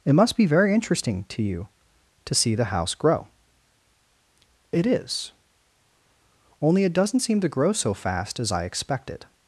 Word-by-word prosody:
"It 140 - +3
must 215 +10 +5
be 230 - +5
very 190 +4 +4
interesting 165 - -1
to 110 - -6
you 95 -5 -6 0.6
to - - -4
see 115 -2 +4
the 120 -4 -1
house 90 0 -2
grow." - - +1 1.4
"It - - +1
is. - - -2 1.3
Only 175 +6 +4
it 185 -3 0
doesn't 200 +8 +2
seem 225 -5 +1
to 170 - 0
grow 145 +8 +1
so 110 - -1
fast 100 +2 -5
as 110 -5 -2
I 85 0 -2
expected." 90 - -6
140 Hz, 160 wpm, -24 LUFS, -, 1.4 s, must